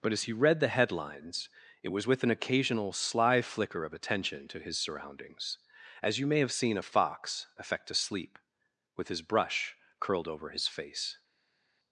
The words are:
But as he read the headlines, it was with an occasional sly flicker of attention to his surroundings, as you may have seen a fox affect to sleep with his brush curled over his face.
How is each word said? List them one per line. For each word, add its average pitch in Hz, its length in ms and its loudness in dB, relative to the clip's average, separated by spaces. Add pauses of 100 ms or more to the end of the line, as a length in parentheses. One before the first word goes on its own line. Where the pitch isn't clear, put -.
But 113 100 0
as 104 120 0
he 117 100 -4
read 151 260 6
the 143 80 4
headlines, 85 800 0 (340)
it - 60 -4
was 104 180 0
with 127 160 4
an 120 80 4
occasional 117 600 0
sly 120 500 4
flicker 95 440 -2
of 76 80 -8
attention 78 560 -4
to - 100 -10
his 80 180 -6
surroundings, 73 840 -8 (420)
as 110 160 2
you 131 80 0
may 151 140 4
have 131 120 2
seen 113 260 2
a 92 60 -2
fox - 680 0 (100)
affect - 300 -4
to - 60 -8
sleep - 440 -2 (580)
with - 140 -6
his 82 120 -4
brush - 540 0 (240)
curled 87 280 0
over 78 220 -8
his - 180 -4
face. - 500 -8 (760)